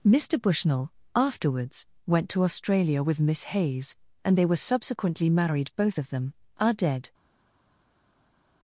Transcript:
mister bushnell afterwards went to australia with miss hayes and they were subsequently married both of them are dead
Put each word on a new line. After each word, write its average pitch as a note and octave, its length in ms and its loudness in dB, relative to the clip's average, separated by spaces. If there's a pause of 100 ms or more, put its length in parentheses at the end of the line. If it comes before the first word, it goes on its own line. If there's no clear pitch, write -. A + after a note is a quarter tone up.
mister B3+ 360 4
bushnell D3+ 520 0 (220)
afterwards C#3+ 720 -2 (200)
went E3+ 240 0
to F#3 120 0
australia F3 640 0
with D3+ 160 0
miss D3+ 320 2
hayes C#3 440 -2 (280)
and F#3+ 140 2
they F3+ 80 4
were E3+ 100 2
subsequently E3+ 720 -2
married E3 460 0
both G#3 240 0
of C#3+ 140 -4
them C3 240 -6 (260)
are A3 140 2
dead C#3 340 -2 (1700)